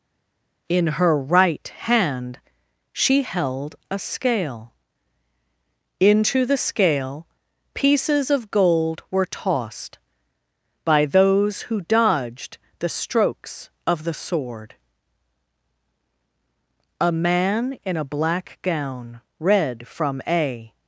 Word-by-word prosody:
In 175 -1 +2
her 165 +1 +3
right 170 +4 +3
hand 135 - 0 0.5
she 275 +1 +3
held 145 - -4
a 195 +1 -4
scale; 155 - -3 1.3
Into 215 +6 +5
the 280 +3 +2
scale 150 - 0 0.4
pieces 285 0 +2
of 240 -7 -1
gold 165 -5 +2
were 190 0 0
tossed 130 - -5 0.8
By 150 -2 +4
those 195 - +3
who 215 -3 -2
dodged 150 - 0 0.2
the - - -1
strokes - - -2 0.2
of 155 -2 0
the 165 -1 -3
sword. 120 -11 -6 2.2
A 175 - +2
man 185 +10 0
in 185 -4 -3
a 150 -3 -5
black 160 +5 -3
gown 130 -9 -4 0.2
read 155 - +1
from 140 -3 -4
a 130 -10 -2
170 Hz, 100 wpm, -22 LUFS, 140-200 Hz, 2.2 s, Into